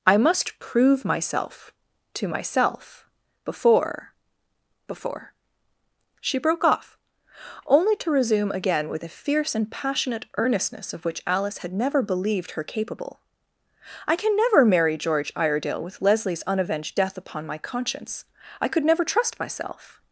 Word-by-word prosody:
I 190 +2 +8
must 320 - +3
prove 265 +2 +3
myself - - -3 0.4
to - - -2
myself - - -2 0.4
before 470 0 +2 0.7
before" - - -8 0.9
She 265 - 0
broke 320 +3 +1
off, - - +2 0.7
only 350 +11 +5
to 340 - -4
resume 225 -8 +2
again 180 -6 -1
with 155 - -6
a 165 - -11
fierce 300 +1 0
and 220 -1 -1
passionate 260 -2 -2
earnestness 215 -3 0
of 170 - -12
which 165 -1 -3
Alice 195 +3 0
had 175 - -8
never 265 +9 +1
believed 190 -2 -2
her 155 - -5
capable. 225 - -7 0.9
"I 320 - +4
can 425 +4 +1
never 425 - +6
marry 165 -6 +4
George 150 -2 -1
Iredale 150 -1 -1
with 175 +3 -12
Leslie's 200 -4 +2
unavenged 185 -5 -2
death 190 -1 0
upon 155 -4 -9
my 155 - -7
conscience. 245 +8 -5 0.4
I - - +1
could 325 - 0
never 325 +2 +4
trust 465 +8 0
myself. - - -8
215 Hz, 140 wpm, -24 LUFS, 180-290 Hz, 0.9 s, I